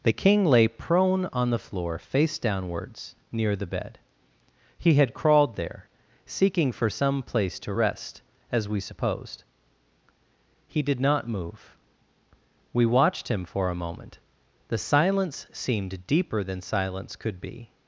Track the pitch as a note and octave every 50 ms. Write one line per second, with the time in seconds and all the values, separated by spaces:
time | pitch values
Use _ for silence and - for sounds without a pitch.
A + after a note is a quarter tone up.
0 | - A#2+ A2 - - F#3+ G#3 G#3 G3 D#3+ C3 A#2+ A2+ A2 - - - - E3+ F3+
1 | F#3+ F#3 F#3 F#3+ F#3 - - B2 B2 B2 A#2+ A2+ - - - F#2 F2 E2+ E2 D#2+
2 | - _ - C3+ D#3 D#3 - - - A2 G2+ F#2+ F#2 F2+ E2+ E2+ F#2 - A2 -
3 | - - - _ _ _ - A2+ A2 G#2 G2+ G2 G2 E2+ F#2 F#2 - G#2 - -
4 | _ _ _ _ _ _ _ _ _ _ _ _ _ _ _ _ - E3+ D3+ C#3
5 | C#3+ B2 - - - D#3 D3+ D3+ D3 C3+ G#2+ - E2+ D#2+ - F#2 - _ _ _
6 | _ _ _ _ _ - - - G3 G3+ - F3+ D3+ C3 A2 - A#2+ G#2+ - -
7 | C#3+ C#3 C#3 C#3 B2+ - - A2+ G2+ F#2 - - - A2 G2 A2 A2+ G2+ G2 -
8 | - - - - _ _ _ _ _ _ - A#2 G#2 G2+ G#2+ G2+ - - - -
9 | B2+ A2 F#2 G#2 G2+ - - - _ _ _ _ _ _ _ _ _ _ _ _
10 | _ _ _ _ _ _ _ _ _ _ _ _ _ _ - D#3 C#3 C#3+ C#3 B2
11 | C3 C#3 D3+ C#3 - A#2 A2+ F#2+ E2+ E2+ G#2+ - - - _ _ _ _ _ _
12 | _ _ _ _ _ _ _ _ _ _ _ _ _ _ - B2 A#2+ A2+ A#2+ B2+
13 | C#3+ F3 - - - - A#2+ F#2+ F2+ - - G2 F#2+ F#2 F2+ F2 F2 E2+ F2 -
14 | - - - _ _ _ _ _ _ _ _ _ _ _ A#2 G#2+ - - D3 C#3+
15 | D#3+ F#3+ G3 G3 F#3+ E3 - - - _ - - - - A#2 G#2 G2 F#2 F#2 F2+
16 | - - C#3 F3 E3+ _ - G#2+ F#2+ F#2 F#2 F#2 - - - G2 F#2+ F#2+ F#2 F#2+
17 | G2 - - - - A2+ G2 F2+ - - - - A#2 _ _ _ _